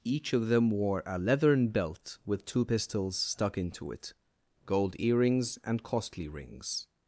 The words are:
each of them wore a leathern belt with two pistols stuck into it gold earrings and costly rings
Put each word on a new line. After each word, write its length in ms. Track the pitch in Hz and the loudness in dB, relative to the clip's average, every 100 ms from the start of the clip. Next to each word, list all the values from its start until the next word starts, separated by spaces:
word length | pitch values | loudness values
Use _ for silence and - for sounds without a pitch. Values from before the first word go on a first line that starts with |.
each 300 | 117 147 - | -2 -4 0
of 140 | 123 113 | 0 4
them 240 | 117 117 | 4 4
wore 320 | 101 101 95 | 2 2 0
a 140 | - 92 | -2 -2
leathern 480 | 95 143 151 139 117 | 2 4 6 4 4
belt 500 | 110 82 92 - - | 2 -2 -6 -16 -14
with 200 | - 101 | -4 -4
two 200 | - 123 | 0 0
pistols 540 | 117 113 - 107 95 95 | 2 0 0 -2 -2 -4
stuck 400 | - - 101 98 | -6 -2 -2 -2
into 340 | 90 - 73 | -4 -6 -10
it 220 | 57 - _ _ _ _ _ | -10 -14 _ _ _ _ _
gold 300 | - 98 98 92 | -2 0 0 0
earrings 580 | 117 120 123 127 120 - | 2 4 4 2 -2 -6
and 160 | 113 117 | -4 -4
costly 480 | - 117 - - 76 | -2 -4 -4 -10 -8
rings 580 | 76 62 - - - - _ | -10 -14 -14 -10 -10 -12 _